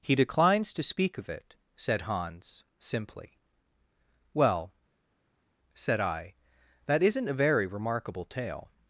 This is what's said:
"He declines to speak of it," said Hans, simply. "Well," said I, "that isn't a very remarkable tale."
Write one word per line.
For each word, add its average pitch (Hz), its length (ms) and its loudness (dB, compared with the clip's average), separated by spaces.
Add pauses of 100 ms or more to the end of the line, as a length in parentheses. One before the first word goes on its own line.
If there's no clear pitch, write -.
"He 135 140 2
declines 180 580 4
to 151 100 -2
speak - 340 0
of - 120 -10
it," - 260 -12 (200)
said 107 280 0
Hans, 87 600 -6 (160)
simply. - 600 -6 (920)
"Well," 101 400 2 (1000)
said 113 260 0
I, 85 360 -4 (500)
"that 156 160 2
isn't 214 260 2
a 139 60 -2
very 135 320 2
remarkable 104 600 -6
tale." - 440 -8 (200)